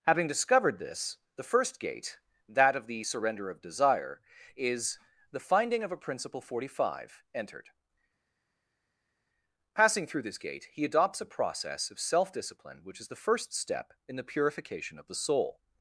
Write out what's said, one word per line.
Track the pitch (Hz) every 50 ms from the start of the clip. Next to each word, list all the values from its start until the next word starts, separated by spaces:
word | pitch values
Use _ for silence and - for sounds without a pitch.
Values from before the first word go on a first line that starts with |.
| _
Having | - 160 165 170
discovered | 147 143 - - - 254 262 214 156 104 90
this, | 82 - 80 - - - - _ _ _ _
the | - 139
first | - - 247 262 - - -
Gate, | - - - - - - - - _ _ _ _ _ -
that | 110 135 135 135 135
of | 139 107
the | 117 117 113
Surrender | 110 - - 120 104 110 110 101 98 95
of | 87 -
Desire, | - 87 82 117 139 139 127 98 69 67 71 _ _ _ - - - - _
is | 131 131 123 123 120 117 - - - _ _ _ _ _ _ -
THE | 131
FINDING | - - 180 202 233 240 240 226 220
OF | 180
A | 175
PRINCIPLE | 151 - - 135 123 - 147 - 131
forty | - - 127 117 131 135 - - 131
five | 98 69 67 - - - - _ _ -
entered. | 123 107 - - 69 - - _ _ _ _ _ _ _ _ _ _ _ _ _ _ _ _ _ _ _ _ _ _ _ _ _ _ _ _ _ _ _ _ _ _ _ _ _ _ _ _ _
Passing | - 214 214 - 208 160
through | - - 147
this | 110 107 95
Gate, | - - 78 69 71 - - _
he | - 147
adopts | 143 - 156 180 190 - -
a | 214 - -
process | - - 85 73 - - 73 71 - - -
of | 98 -
self | - - 160 170 185 185
discipline | - - - - - _ _ 76 67 71 82
which | 95 92 -
is | -
the | - 127
first | - - 208 233 226 - -
step | - - - - 98 65 - _ - _ _
in | - 127
the | 131 127
purification | - - 151 143 147 - - - - 98 80 - - 80 76
of | -
the | - 92
soul. | - - - 147 131 87 - - _ _ _ _ _